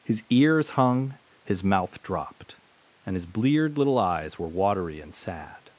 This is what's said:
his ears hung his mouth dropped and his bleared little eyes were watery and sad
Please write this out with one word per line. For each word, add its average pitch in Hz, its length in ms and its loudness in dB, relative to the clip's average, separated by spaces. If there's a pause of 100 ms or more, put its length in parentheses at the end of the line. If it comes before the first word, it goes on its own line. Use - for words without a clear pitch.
his 110 260 -2
ears 151 420 4
hung 131 460 2 (260)
his 92 200 -4
mouth 95 380 0
dropped - 560 -8 (480)
and 95 100 -4
his 87 120 -6
bleared 147 500 0
little 139 220 2
eyes 82 420 -2
were 85 80 -4
watery 87 540 -2
and 76 120 -16
sad - 540 -12 (120)